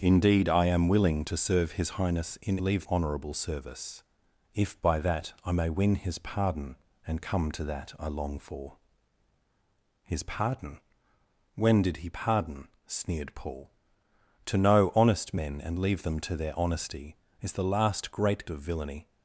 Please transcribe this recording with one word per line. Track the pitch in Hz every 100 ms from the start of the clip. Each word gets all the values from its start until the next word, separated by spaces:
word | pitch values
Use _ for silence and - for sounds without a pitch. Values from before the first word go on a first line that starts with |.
"Indeed | 92 92 104 101 87
I | 85
am | 87 87 87
willing | 104 95 76
to | 76 82
serve | - 90 82
His | - 85
Highness | - 90 85 82 -
in | - 95
leave | 95 98 -
honourable | 90 78 73 76
service, | 73 - 76 67 64 - - _ _ _ _ _
if | 104 104 -
by | 87 80
that | 87 80 - -
I | 92
may | 87 82
win | 80 101 98
his | 92 -
pardon | - - 98 76 69 62 _ _ -
and | 80
come | - 95 78
to | -
that | 76 71 69 -
I | 78
long | 76 73 71
for." | - 76 69 - _ _ _ _ _ _ _ _ _ _ _ _
"His | _ 78
pardon! | - - 110 131 73 - _ _ _ _ _ _ _ -
When | 113 110
did | 90 80
he | 85
pardon?" | - - 110 82 69 67 _ _
sneered | - - 80 69
Paul. | - - 65 69 _ _ _ _ _ _ _ -
To | 98
know | 101 104 95
honest | 110 117 101 -
men | 87 76 71
and | 80 87
leave | 95 95
them | 82 78
to | - 82
their | 78 69
honesty | 87 85 - 71 76 - _ _
is | 98
the | -
last | 95 101 110 101 -
great | - 104 101 -
of | 76
villainy. | 76 82 73 73 - _